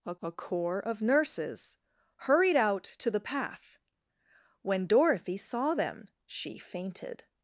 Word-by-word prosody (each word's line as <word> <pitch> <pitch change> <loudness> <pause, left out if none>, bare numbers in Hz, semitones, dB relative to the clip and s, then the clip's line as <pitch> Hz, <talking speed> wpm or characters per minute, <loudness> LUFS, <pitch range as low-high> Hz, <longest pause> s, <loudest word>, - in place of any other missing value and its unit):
A 175 - -7
a 165 - -6
corps 175 +2 -3
of 225 +1 -4
nurses 275 +8 +1 0.4
hurried 330 +5 +5
out 205 -6 +3 0.2
to 235 - 0
the 210 - +1
path! 275 +7 -6 0.8
When 190 -1 0
Dorothy 220 - +4
saw 250 +9 0
them - - -3 0.2
she - - -6
fainted! 190 - -9
215 Hz, 130 wpm, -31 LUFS, 185-280 Hz, 0.8 s, hurried